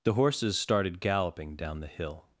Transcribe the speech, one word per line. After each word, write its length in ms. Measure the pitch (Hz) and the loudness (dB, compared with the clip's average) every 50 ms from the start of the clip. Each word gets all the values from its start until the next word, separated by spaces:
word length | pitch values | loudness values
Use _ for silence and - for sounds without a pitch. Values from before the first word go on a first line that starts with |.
| _ | _
The 100 | 113 104 | 4 4
horses 440 | 117 135 147 139 - 117 107 98 | 6 4 4 2 2 -2 0 0
started 420 | - - - 110 101 95 92 87 92 | -2 0 2 2 2 2 0 -4 -2
galloping 560 | - 101 98 98 92 87 - - 78 76 76 | -2 0 2 2 0 0 -2 -6 -10 -10 -8
down 240 | 73 80 76 76 78 | -8 -6 -6 -6 -6
the 80 | 76 | -8
hill. 380 | 76 - - 82 73 78 - - _ _ _ | -10 -6 -6 -6 -6 -6 -12 -16 _ _ _